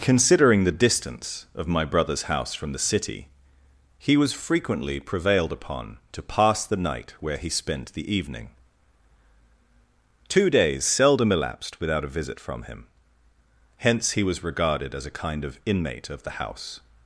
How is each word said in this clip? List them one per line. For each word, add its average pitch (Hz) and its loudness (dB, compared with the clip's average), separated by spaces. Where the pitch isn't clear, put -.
Considering 127 6
the 90 4
distance - 0
of 82 -8
my 82 0
brother's 76 0
house 67 -4
from 73 -8
the 67 -8
city, - -2
he 143 2
was 143 2
frequently 71 -4
prevailed 87 0
upon 58 -10
to - -12
pass 107 2
the 104 -2
night 71 -4
where 76 -6
he 85 -8
spent 69 -6
the - -8
evening. 65 -4
Two 190 4
days 78 4
seldom 127 4
elapsed 73 -2
without 78 -2
a 71 -8
visit 71 -6
from 60 -10
him; 60 -16
hence 117 2
he 104 2
was 92 0
regarded 76 -2
as 69 -10
a 73 -12
kind 76 -6
of 69 -10
inmate 82 -2
of 69 -12
the - -10
house. - -10